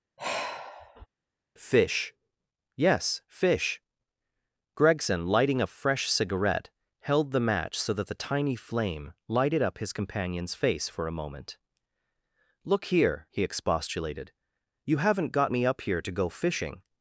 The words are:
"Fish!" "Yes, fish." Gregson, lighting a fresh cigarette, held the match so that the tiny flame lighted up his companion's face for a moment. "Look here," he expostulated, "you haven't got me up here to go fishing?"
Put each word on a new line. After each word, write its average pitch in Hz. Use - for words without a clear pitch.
"Fish!" -
"Yes, 143
fish." -
Gregson, 143
lighting 127
a 117
fresh -
cigarette, 95
held 143
the 131
match 107
so 107
that 98
the -
tiny 143
flame 87
lighted 139
up 98
his 107
companion's 90
face 104
for -
a 82
moment. 71
"Look 196
here," 95
he 101
expostulated, 80
"you 147
haven't 190
got 139
me 123
up 131
here 90
to 95
go 90
fishing?" -